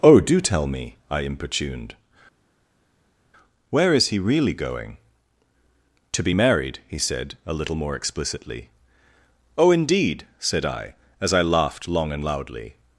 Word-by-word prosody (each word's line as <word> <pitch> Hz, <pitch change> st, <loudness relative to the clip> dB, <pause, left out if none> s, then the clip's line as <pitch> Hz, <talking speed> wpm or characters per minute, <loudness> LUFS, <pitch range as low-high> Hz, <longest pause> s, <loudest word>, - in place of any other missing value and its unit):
'"Oh, 155 Hz, -, +12 dB
do 175 Hz, +5 st, +3 dB
tell 75 Hz, -, +1 dB
me," 65 Hz, -3 st, -7 dB, 0.2 s
I 75 Hz, 0 st, -1 dB
importuned. 70 Hz, -2 st, -5 dB, 1.8 s
"Where 180 Hz, -2 st, +4 dB
is 130 Hz, -, +6 dB
he 105 Hz, -, -1 dB
really 125 Hz, +11 st, +2 dB
going?" 60 Hz, 0 st, -8 dB, 1.1 s
'"To -, -, -1 dB
be 90 Hz, -, +1 dB
married," 90 Hz, -, +3 dB
he -, -, -11 dB
said, 65 Hz, +3 st, -3 dB
a -, -, -5 dB
little 80 Hz, 0 st, -4 dB
more 75 Hz, -2 st, -4 dB
explicitly. -, -, -6 dB, 0.9 s
'"Oh, 170 Hz, +3 st, +8 dB
indeed!" 175 Hz, +2 st, +2 dB
said -, -, -1 dB
I, -, -, -6 dB, 0.3 s
as 95 Hz, -1 st, +1 dB
I 90 Hz, -, +6 dB
laughed 85 Hz, -1 st, 0 dB
long 80 Hz, -3 st, -1 dB
and 75 Hz, 0 st, -6 dB
loudly. 75 Hz, -2 st, -7 dB
80 Hz, 140 wpm, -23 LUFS, -, 1.8 s, Oh